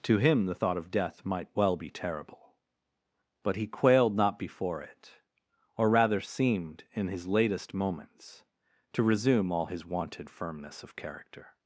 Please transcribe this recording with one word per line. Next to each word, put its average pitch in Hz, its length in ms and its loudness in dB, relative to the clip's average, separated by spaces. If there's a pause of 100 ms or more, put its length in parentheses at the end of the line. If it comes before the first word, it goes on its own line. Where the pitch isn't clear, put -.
To 110 140 4
him 123 280 4
the 90 100 -4
thought 90 240 -2
of 87 140 -8
death 92 340 -4
might 92 300 -4
well 101 200 2
be 78 140 -12
terrible, - 680 -10 (840)
but 101 120 0
he 104 120 -4
quailed 127 480 4
not 101 240 2
before 87 420 -6
it, - 380 -20 (580)
or 110 120 4
rather 110 320 4
seemed, 92 720 -2
in 98 160 -2
his 90 180 -8
latest 104 460 0
moments, 92 720 -6 (480)
to 123 100 0
resume 110 480 4
all 85 160 0
his 85 200 -8
wonted 85 440 -6
firmness 76 540 -12
of - 120 -20
character. - 600 -14 (100)